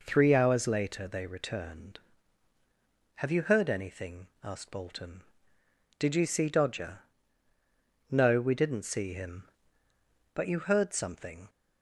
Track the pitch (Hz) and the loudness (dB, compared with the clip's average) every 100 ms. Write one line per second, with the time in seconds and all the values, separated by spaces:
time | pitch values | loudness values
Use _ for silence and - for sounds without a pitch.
0 | - 147 143 139 127 123 120 107 101 - | 4 6 8 8 6 2 0 -2 -2 -8
1 | 95 98 92 92 - 107 82 80 87 - | -8 -8 -8 -10 -8 -8 -8 -14 -16 -20
2 | _ _ _ _ _ _ _ _ _ _ | _ _ _ _ _ _ _ _ _ _
3 | _ - 139 170 160 214 160 98 95 - | _ -8 -2 -2 4 4 4 -2 -4 -10
4 | 92 87 92 _ 104 95 - 98 90 - | -10 -10 -18 _ -12 -10 -10 -10 -10 -12
5 | 87 90 - _ _ _ _ _ _ _ | -14 -16 -20 _ _ _ _ _ _ _
6 | 147 160 170 - 156 156 139 113 85 95 | 0 0 0 0 2 2 2 -2 -12 -12
7 | _ _ _ _ _ _ _ _ _ _ | _ _ _ _ _ _ _ _ _ _
8 | _ 135 127 120 123 127 156 117 - - | _ 4 6 4 2 2 0 0 -4 -6
9 | 95 87 90 90 - _ _ _ _ _ | -6 -6 -8 -12 -16 _ _ _ _ _
10 | _ _ _ - 180 175 180 208 196 - | _ _ _ -6 -2 -2 2 2 2 -4
11 | 92 85 87 82 98 _ _ _ | -6 -8 -12 -14 -20 _ _ _